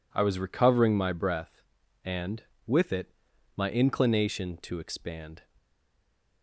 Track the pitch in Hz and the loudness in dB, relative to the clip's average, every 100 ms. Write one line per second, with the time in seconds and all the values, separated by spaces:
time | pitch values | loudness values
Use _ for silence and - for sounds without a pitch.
0 | _ 101 104 92 92 - 127 123 113 104 | _ -2 0 0 -6 4 4 6 4 4
1 | 92 87 95 85 80 _ _ _ _ _ | 0 -2 -2 -2 -6 _ _ _ _ _
2 | 92 90 87 113 _ _ - 139 - 92 | -6 -4 -4 -6 _ _ -2 0 0 -4
3 | - _ _ _ _ - 98 120 131 - | -6 _ _ _ _ -4 -2 2 2 4
4 | 127 110 104 - 90 85 - 90 - - | 2 4 0 -2 -8 -8 -8 -8 -8 -10
5 | 87 82 80 80 _ _ _ _ _ _ | -10 -10 -12 -16 _ _ _ _ _ _
6 | _ _ _ _ | _ _ _ _